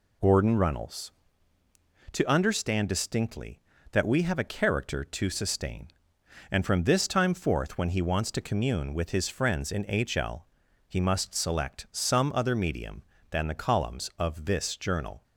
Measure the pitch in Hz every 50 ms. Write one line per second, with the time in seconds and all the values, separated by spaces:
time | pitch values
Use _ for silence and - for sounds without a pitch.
0 | _ _ _ _ - 98 98 98 98 110 113 107 95 80 71 58 58 - - -
1 | - - _ _ _ _ _ _ _ _ _ _ _ _ _ _ _ _ _ _
2 | _ - - - - - 139 170 185 220 208 - - - 110 107 104 95 95 -
3 | - - - 117 113 113 - - 58 57 58 _ _ _ _ _ _ - - 104
4 | - 101 127 180 175 170 185 160 113 - - - 214 214 87 69 - - - 69
5 | 69 - - - 101 92 - - 107 - - - - 67 57 57 60 - _ _
6 | _ _ _ _ _ _ - - - - - 98 - - 101 90 85 107 170 190
7 | - - - 190 185 185 180 - - 147 98 71 67 - - - 87 85 90 95
8 | 85 85 90 98 113 - - - - - 104 101 117 135 123 85 69 69 73 80
9 | 82 - - 95 - - - - 131 127 92 73 - - - 104 101 101 104 107
10 | 120 - - - 62 57 58 87 - _ _ _ _ _ _ _ _ _ - 92
11 | 92 95 95 92 - - - - - 87 82 80 71 65 - - - _ - -
12 | - - 127 123 131 147 - 127 120 127 123 113 95 82 65 58 57 53 50 -
13 | - _ _ - - _ - 82 78 78 76 - - - 120 98 65 57 58 67
14 | - - _ - 87 82 78 82 76 95 101 80 - - - - - 101 90 82
15 | 65 50 50 - _ _ _